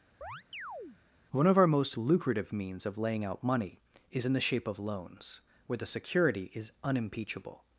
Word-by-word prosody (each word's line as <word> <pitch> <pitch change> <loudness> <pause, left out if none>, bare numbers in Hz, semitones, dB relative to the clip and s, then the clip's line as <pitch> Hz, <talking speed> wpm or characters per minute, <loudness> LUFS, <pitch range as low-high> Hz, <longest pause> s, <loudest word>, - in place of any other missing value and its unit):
One 135 +7 +4
of 190 0 +8
our 185 -2 +10
most 140 -3 +2
lucrative 120 - +2
means 95 -1 -5
of 100 - -6
laying 110 -1 -1
out 95 +3 -6
money 125 -8 0 0.3
is 130 -2 -1
in 130 - +2
the 130 - +3
shape 125 -2 +1
of 100 -2 -4
loans, 100 -4 -7 0.3
where - - -2
the - - -7
security 130 - +1
is 110 +1 -9
unimpeachable. 115 -6 -4
115 Hz, 160 wpm, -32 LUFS, 105-135 Hz, 0.3 s, our